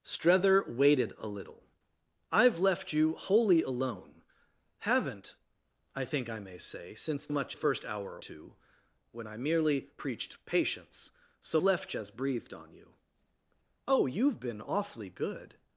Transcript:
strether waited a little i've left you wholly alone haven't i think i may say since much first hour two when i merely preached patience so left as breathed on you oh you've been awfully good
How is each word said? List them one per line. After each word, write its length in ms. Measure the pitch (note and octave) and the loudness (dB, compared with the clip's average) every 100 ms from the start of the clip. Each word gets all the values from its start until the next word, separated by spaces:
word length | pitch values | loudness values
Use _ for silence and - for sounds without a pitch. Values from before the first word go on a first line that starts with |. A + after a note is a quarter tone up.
strether 600 | - - E3 F#3 F#3+ F#3+ E3+ | -4 2 4 4 6 4 2
waited 460 | A#2+ C#3+ C#3+ A#2 - | 4 6 6 2 -4
a 80 | A2 | -8
little 360 | G2+ E2 - _ _ _ _ _ _ _ | -8 -10 -16 _ _ _ _ _ _ _
i've 280 | E3+ A#3+ E3+ | 4 4 4
left 320 | F#3+ F3 - | 2 2 -2
you 220 | D3+ D#3 | 2 2
wholly 480 | D#3+ - G#3 A3 E3+ | 0 2 4 6 4
alone 640 | C#3 B2 B2+ G2 - - _ _ _ _ _ _ | 4 0 -2 -2 -12 -20 _ _ _ _ _ _
haven't 560 | G3+ B3+ D#3+ G2+ - - _ _ _ _ _ | 0 0 0 -6 -12 -12 _ _ _ _ _
i 120 | - | -6
think 240 | C3 C#3+ A2+ | -2 -2 -4
i 100 | A2 | -8
may 180 | F#2+ F2+ | -8 -6
say 380 | - F#2 F2 | -6 -6 -10
since 320 | A2 - C#3+ - | -4 -2 -2 -2
much 260 | D3 C3 | -2 -4
first 300 | - D3+ B2+ | -2 0 0
hour 340 | - G#2+ G2 F2 | -4 -6 -6 -8
two 400 | - D#2 D#2 A2+ _ _ _ _ _ | -12 -12 -16 -20 _ _ _ _ _
when 160 | A#2 G#2+ | -12 -10
i 80 | G#2+ | -6
merely 460 | C#3 E3 D#3 C#3+ | 0 2 2 0
preached 640 | C3+ - C#3+ A2+ - - - | -4 -8 -6 -4 -8 -10 -2
patience 680 | F3 D#3 C3+ E2+ - - _ _ _ | 0 0 -2 -6 -10 -10 _ _ _
so 180 | - D#3+ | -2 2
left 320 | F#3 F3+ - | 2 0 -2
as 160 | A#2+ G2+ | -6 -6
breathed 440 | - C3+ B2 - | -4 -2 -2 -6
on 180 | F2+ D#2+ | -16 -16
you 220 | E2 E2+ _ _ _ _ _ _ _ _ _ - | -20 -20 _ _ _ _ _ _ _ _ _ 0
oh 200 | C4+ C#3+ | 2 2
you've 340 | C#3 C#4 D3+ | 2 0 0
been 220 | B2 G#2+ | -6 -6
awfully 480 | - F3+ G3 A#2+ G2 | -2 -2 -2 -8 -10
good 480 | - E3 C#3 F2 - _ | -6 -6 -6 -14 -20 _